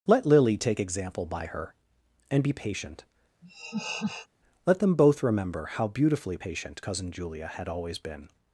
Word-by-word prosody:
Let 225 +5 +7
Lily 140 -8 +7
take 110 -3 0
example 95 -2 -4
by 85 0 -6
her, - - -9 0.6
and 140 +1 +4
be 145 0 +1
patient, 105 -7 -8 1.6
let 185 +2 +5
them 190 -4 +4
both 145 -2 +7
remember 95 -9 -1
how 110 - -2
beautifully 120 - 0
patient - - -8
cousin 90 -2 -5
Julia 80 -3 -9
had - - -9
always 85 0 -6
been. 75 -2 -12
100 Hz, 150 wpm, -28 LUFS, 85-145 Hz, 1.6 s, Let